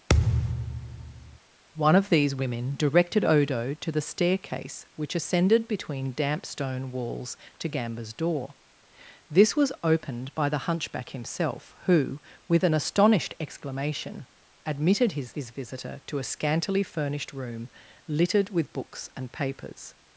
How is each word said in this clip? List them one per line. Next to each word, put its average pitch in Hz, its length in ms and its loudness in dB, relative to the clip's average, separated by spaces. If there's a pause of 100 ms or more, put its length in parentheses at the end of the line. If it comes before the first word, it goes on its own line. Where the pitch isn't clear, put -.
(1700)
One 156 200 6
of 196 160 4
these 143 240 4
women 127 420 -2
directed 170 480 4
Odo 139 480 2
to - 180 -6
the 147 100 0
staircase - 840 -4 (100)
which 151 200 -6
ascended 190 520 2
between 135 460 -4
damp 147 320 -2
stone 131 460 -6
walls 123 440 -6 (220)
to - 120 -6
Gamba's 117 440 -6
door. 160 400 -4 (760)
This 190 240 6
was 294 180 2 (100)
opened 135 520 0
by 147 140 0
the 143 200 -2
hunchback 156 400 -4
himself, - 680 -6 (100)
who, 147 360 2 (260)
with 170 160 4
an 156 120 4
astonished 202 680 4
exclamation, 143 880 -6 (400)
admitted 160 460 2
his 135 200 -6
his 131 160 -8
visitor 135 560 -10
to 143 140 -4
a 131 100 -6
scantily - 540 0
furnished 143 500 -4
room 120 360 -8 (380)
littered 175 440 2
with 175 220 -2
books - 440 -8
and 131 140 -8
papers. - 640 -8 (220)